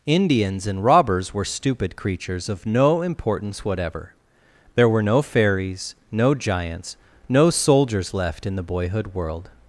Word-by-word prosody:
Indians 125 - +2
and 100 -1 -5
robbers 95 - +4
were 100 -1 -3
stupid 110 - -3
creatures 90 -2 -6
of 105 -3 -7
no 140 +9 +3
importance 105 - -5
whatever. 95 -5 -5 0.6
There 120 -1 +6
were 110 -1 +2
no 115 +7 +3
fairies, 95 -7 -1 0.2
no 120 +6 +3
giants, 90 - -5 0.3
no 145 +7 +6
soldiers 135 - +2
left 90 -4 -4
in 95 -1 -4
the 95 - -4
boyhood 90 +4 -5
world. 85 -1 -7
100 Hz, 140 wpm, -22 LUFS, 95-125 Hz, 0.6 s, There